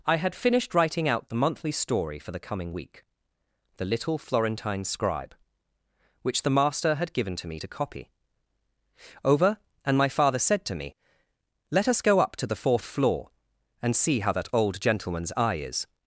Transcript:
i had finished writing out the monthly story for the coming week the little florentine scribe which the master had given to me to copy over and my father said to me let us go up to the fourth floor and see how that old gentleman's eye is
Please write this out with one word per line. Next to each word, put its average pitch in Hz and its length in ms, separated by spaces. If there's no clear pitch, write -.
i 160 100
had 180 180
finished 247 400
writing 165 340
out 123 220
the 117 60
monthly 151 360
story 85 460
for 80 140
the 87 80
coming 87 340
week - 320
the 95 80
little 117 320
florentine 110 680
scribe 78 500
which - 220
the 147 60
master 143 460
had 165 180
given 98 240
to - 100
me 80 120
to - 100
copy - 440
over 156 340
and 135 140
my 139 100
father 135 300
said 202 280
to 92 100
me 71 200
let 185 160
us 247 140
go 202 180
up - 160
to - 100
the 107 100
fourth 120 280
floor 110 480
and 120 140
see 139 240
how 101 140
that 90 200
old 107 260
gentleman's 87 560
eye 113 200
is 67 320